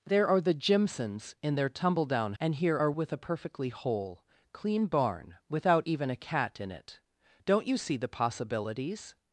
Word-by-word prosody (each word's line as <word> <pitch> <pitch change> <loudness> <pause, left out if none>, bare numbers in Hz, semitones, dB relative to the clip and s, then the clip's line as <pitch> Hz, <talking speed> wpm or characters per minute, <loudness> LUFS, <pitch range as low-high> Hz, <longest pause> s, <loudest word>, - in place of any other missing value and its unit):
There 200 +2 +4
are 190 +1 +6
the 180 0 +4
Jimsons 140 - +1
in 150 -1 0
their 140 -1 +1
tumble 180 +1 +1
down 115 -7 0
and 160 +1 0
here 160 0 +2
are 150 0 +3
with 155 +1 -3
a 150 - -2
perfectly 155 -5 -5
whole, 105 -7 -4 0.3
clean 215 +1 0
barn 130 - 0
without 160 +1 +3
even 150 -5 -1
a 125 - -3
cat 140 -6 -2
in 100 -1 -7
it. 90 -7 -15 0.5
Don't 205 +4 +4
you 260 0 +1
see 155 -9 -2
the 125 0 -4
possibilities? 120 - -4
150 Hz, 180 wpm, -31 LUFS, 120-175 Hz, 0.5 s, are